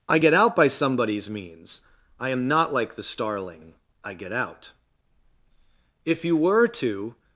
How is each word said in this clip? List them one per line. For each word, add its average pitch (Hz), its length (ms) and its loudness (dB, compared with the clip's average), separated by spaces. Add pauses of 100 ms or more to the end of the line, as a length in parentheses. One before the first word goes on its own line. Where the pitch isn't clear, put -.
I 160 120 2
get 160 180 6
out 208 220 4
by 156 120 6
somebody's 113 600 2
means; 85 500 -12 (400)
I 127 100 -6
am 127 160 -2
not 156 260 0
like 120 220 -2
the 107 80 -12
starling; 92 720 -6 (300)
I 104 80 -12
get 92 180 -12
out. 113 420 -8 (1300)
If 160 180 -2
you 170 140 2
were 202 300 4
to 113 500 -4 (200)